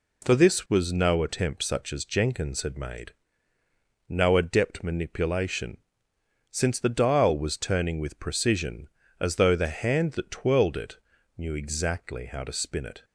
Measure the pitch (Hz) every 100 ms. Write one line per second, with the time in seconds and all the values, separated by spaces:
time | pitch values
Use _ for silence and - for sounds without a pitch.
0 | _ _ - 127 180 - - 101 87 90
1 | 90 85 80 - 87 67 - 69 - 73
2 | - 98 120 123 76 67 76 67 64 60
3 | 58 _ _ _ _ _ _ _ _ _
4 | _ 87 90 92 85 107 - - 87 85
5 | 82 - 82 90 95 - - - _ _
6 | _ _ _ _ _ - 127 - 123 120
7 | 123 147 107 76 76 - - 92 85 82
8 | 76 - - - 120 98 73 57 - _
9 | _ _ 90 - 92 87 80 - 113 147
10 | 165 - - - 123 135 95 69 57 -
11 | _ _ _ - 82 76 71 76 85 85
12 | - 64 62 67 64 - - 82 60 -
13 | _